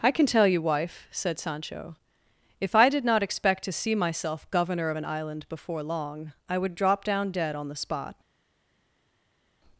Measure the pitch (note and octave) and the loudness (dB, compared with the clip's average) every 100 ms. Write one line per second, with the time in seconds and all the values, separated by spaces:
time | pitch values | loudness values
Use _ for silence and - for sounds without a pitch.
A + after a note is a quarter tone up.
0 | A#3+ - C#4+ A3+ G3+ F3 D#3+ D3 E3+ - | 2 4 4 6 6 6 2 0 -2 -8
1 | - - F3+ D#3+ F3 D3+ D3+ - - D#3+ | -14 -4 -4 -4 -6 -8 -8 -10 -12 -16
2 | _ _ _ _ _ _ F#3+ A3 B3+ C#4+ | _ _ _ _ _ _ 2 6 6 4
3 | A#3+ A3 G3 - G3 F#3+ - - A3 G#3+ | 2 2 0 0 0 0 -4 -4 -2 0
4 | F3 E3 D#3+ D#3 - F3+ F3 F3 D#3+ D#3 | 0 -2 -6 -6 -2 0 0 -2 -2 -2
5 | D3+ D#3 D#3 D3+ D3+ D#3+ - E3 D3+ E3 | -4 -6 -6 -8 -10 -10 -6 -6 -4 -4
6 | D3 D3+ D#3 - - F#3 F#3+ E3+ F#3+ G3+ | -4 -8 -12 -16 -4 -2 -2 0 2 2
7 | - G3 G3+ F3+ D#3+ D3 C#3+ D3 - D3 | 0 -2 -2 -2 -2 -2 -6 -8 -6 -6
8 | C3+ - _ _ _ _ _ _ _ _ | -6 -12 _ _ _ _ _ _ _ _
9 | _ _ _ _ _ _ _ | _ _ _ _ _ _ _